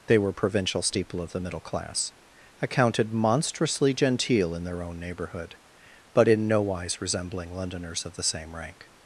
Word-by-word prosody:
They 115 - +8
were 100 -2 +1
provincial 95 -2 0
steeple 90 -1 -1
of 85 - -9
the 90 - -5
middle 85 -2 -7
class, - - -3 0.5
accounted 115 -2 +2
monstrously 135 +5 +2
genteel 125 - +3
in 85 0 -7
their 90 0 -6
own 85 0 -10
neighbourhood, 85 0 -9 0.6
but 115 -1 +7
in 110 -1 +5
nowise 100 -5 0
resembling 90 -2 -4
Londoners 90 -2 -6
of - - -12
the - - -9
same 80 +1 -1
rank. 80 -1 -13
95 Hz, 160 wpm, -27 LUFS, 85-110 Hz, 0.6 s, They